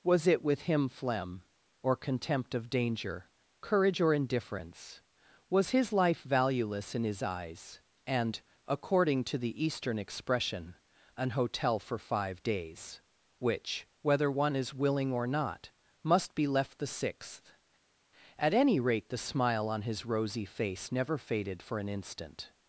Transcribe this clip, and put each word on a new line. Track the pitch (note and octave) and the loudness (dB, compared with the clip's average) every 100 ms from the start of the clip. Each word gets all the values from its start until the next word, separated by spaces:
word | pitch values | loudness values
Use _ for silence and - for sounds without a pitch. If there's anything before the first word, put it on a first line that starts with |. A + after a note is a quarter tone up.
Was | F3 F3 | 6 6
it | E3+ D3+ | 6 4
with | D3 C#3+ | 4 0
him | - D3+ C3+ | 2 2 2
phlegm | - B2+ A2 F2+ F#2 _ _ _ _ | -2 -2 -2 -4 -10 _ _ _ _
or | B2+ | 0
contempt | B2+ - B2+ - C#3 B2+ | 0 0 -4 0 -2 0
of | B2 A#2 | -6 -2
danger, | B2+ A#2+ A2+ G2 F2+ - _ _ _ | 0 0 -2 -6 -8 -12 _ _ _
courage | - G3+ G3 F3+ | 0 2 4 4
or | E3 | 4
indifference? | D3 C3 B2 - G2 E2+ - - - _ _ _ _ _ | 4 2 -2 -2 -10 -10 -16 -18 -20 _ _ _ _ _
Was | F#3+ F#3 | 0 4
his | C4 A#3+ | 2 2
life | G3+ F3+ E3 | 4 4 2
valueless | B2+ C3 C3 C3 G#2+ G2+ - | 2 4 4 2 0 -2 -4
in | A#2+ | -2
his | A2+ G2+ | -2 -2
eyes, | A2 F2+ E2+ E2+ - - _ _ - | -4 -4 -8 -12 -16 -20 _ _ -2
and, | C3 A#2 A2 _ _ - | 0 0 -4 _ _ -6
according | C#3+ - F#3 E3+ C3 | -6 2 4 4 2
to | A#2+ C3+ | 0 -2
the | A#2+ A2 | -4 -2
Eastern | D#3+ - C3 A2 | -4 -2 -4 -4
expression, | G2 - - B2 - F#2 E2 F2 _ _ _ - | -4 -10 -2 0 0 -6 -10 -16 _ _ _ -6
"an | C3 | -4
hotel | A#2+ A#2+ - C#3 A2 | 0 -2 0 0 0
for | - A2+ | -2 -8
five | - A2 G2 F#2 | -2 -2 -2 -4
days," | - G2+ D#2+ E2 - - _ _ _ _ | -2 -2 -4 -12 -16 -18 _ _ _ _
which, | B2 G#2 - - - _ | -2 -2 -4 -10 -10 _
whether | D3 C#3+ C#3+ | 0 2 2
one | C3+ D3 | 2 0
is | C3+ B2+ | 0 -4
willing | C3 C#3 C#3 C3+ | 0 0 2 0
or | B2 A#2+ | 0 0
not, | D3 B2+ - - _ _ _ | 0 -2 -4 -10 _ _ _
must | D#3 F3+ - | 2 2 2
be | - C#3+ | -2 2
left | C3+ C3+ - | 2 0 -6
the | C#3+ | -8
sixth? | - A2+ - - - - _ _ _ _ _ _ _ - - | -4 -4 -4 -16 -18 -20 _ _ _ _ _ _ _ -20 -2
At | D3+ | 2
any | G#3 C#4+ E3+ | 4 4 4
rate, | B2 A2+ - | 4 0 -2
the | B2 | -8
smile | - C3 B2 A2+ G#2+ | -4 0 2 2 0
on | A2 | -2
his | G#2+ G#2+ | -4 -6
rosy | A#2 A2 A2 A2 | -2 -2 0 -4
face | G2 - G#2+ F#2 - | -8 -4 -4 -4 -4
never | B2+ C3 D#3 | -4 -2 -4
faded | - A2 G2 F2+ | -2 -2 -2 -8
for | - A2 | -6 -4
an | G2+ | -2
instant. | G2+ - - D#2 D2+ - _ | -4 -6 -12 -12 -12 -18 _